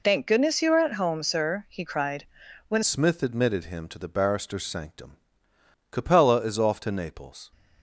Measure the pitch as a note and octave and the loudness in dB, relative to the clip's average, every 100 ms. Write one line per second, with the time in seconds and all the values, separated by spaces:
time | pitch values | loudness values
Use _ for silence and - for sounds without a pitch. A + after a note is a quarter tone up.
0 | G#3 F#3 - A3 D4+ - D#4+ D#4+ D#4+ G3+ | 2 0 2 2 2 0 2 2 2 -2
1 | F3 D#3+ D3+ E3 D#3 G3 - - E3+ D3+ | -2 -2 -4 -2 -4 -6 -10 -12 -8 -4
2 | C#3+ C#3+ - _ - - _ A3 G#3+ - | -4 -6 -12 _ -20 -20 _ -2 0 2
3 | D#3+ E3 C3 A#2 B2 G2 E2 E2+ D#2+ E2 | 2 2 -4 2 2 0 -4 -10 -10 -12
4 | F2 G2 G2 G2+ - G2 - F2+ D#2 - | -6 0 2 0 -4 -8 -6 -8 -10 -16
5 | C2+ C#2 _ _ _ _ _ _ _ - | -20 -20 _ _ _ _ _ _ _ -8
6 | - F3 C#3 A#2+ A2 G#2 A2 G#2 A2+ G2 | 4 6 6 4 2 0 0 0 -4 -4
7 | E2 - C2+ - - _ _ _ | -6 -10 -18 -20 -20 _ _ _